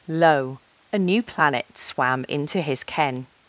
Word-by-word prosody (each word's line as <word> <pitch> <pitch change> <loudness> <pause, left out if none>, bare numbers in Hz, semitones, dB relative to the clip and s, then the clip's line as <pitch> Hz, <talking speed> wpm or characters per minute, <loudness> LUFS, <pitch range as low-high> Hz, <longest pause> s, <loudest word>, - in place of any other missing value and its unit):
Lo, 155 -5 +3 0.3
a 210 - 0
new 195 +3 +2
planet 150 - 0
swam 130 0 0
into 150 +5 -2
his 135 -5 -3
ken! 130 -5 -2
150 Hz, 140 wpm, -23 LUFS, 130-165 Hz, 0.3 s, Lo